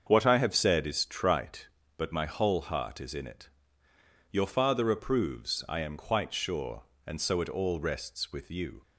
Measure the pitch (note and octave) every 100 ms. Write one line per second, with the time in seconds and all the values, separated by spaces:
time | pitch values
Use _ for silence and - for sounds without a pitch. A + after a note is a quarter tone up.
0 | - G#2+ A#2 B2 A#2+ - G2+ E2 D2 D2
1 | - - F#2 D#2 - - - _ _ -
2 | D#2+ D#2+ D2+ - G#2+ F2+ D2+ D2+ A1+ -
3 | C2+ D2 C2 - - _ _ _ _ _
4 | _ _ _ G2 G2 - C3 B2 A2+ G#2+
5 | - B2+ E2 A#1+ A1+ - - E2 D#2 D2+
6 | - A2 E2+ - - E2 B1 A1 - _
7 | - D#2+ - F2+ E2 - F#2 E2+ D#2 C#2
8 | - - - C#2+ - F2 D#2+ - _